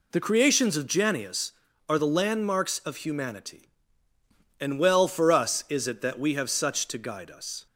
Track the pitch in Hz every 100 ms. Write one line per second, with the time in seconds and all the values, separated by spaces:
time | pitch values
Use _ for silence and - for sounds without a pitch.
0 | _ 175 - 220 277 - 240 151 131 165
1 | 214 156 98 - - _ _ _ - 156
2 | 147 160 202 220 208 190 185 - 165 135
3 | 160 147 131 101 - - _ _ _ _
4 | _ _ _ _ _ _ 143 139 180 185
5 | 185 - 160 160 113 - - 147 123 117
6 | 127 131 147 143 131 - 147 - - 120
7 | 117 98 82 71 - - -